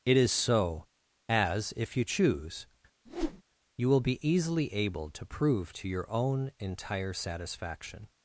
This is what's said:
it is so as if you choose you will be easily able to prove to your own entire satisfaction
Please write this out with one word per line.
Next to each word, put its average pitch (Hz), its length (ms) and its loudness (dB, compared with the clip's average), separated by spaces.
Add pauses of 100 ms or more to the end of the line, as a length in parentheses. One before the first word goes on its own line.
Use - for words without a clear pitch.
it 131 140 6
is 123 140 6
so 90 560 2 (420)
as 107 480 2
if 117 180 -4
you 123 80 2
choose 87 640 0 (1120)
you 123 120 0
will 135 120 6
be 127 260 0
easily 165 480 2
able 92 340 -2
to - 160 -12
prove 110 480 0
to - 160 -8
your 92 220 -4
own 135 500 0
entire 95 540 -4
satisfaction 87 960 -8 (140)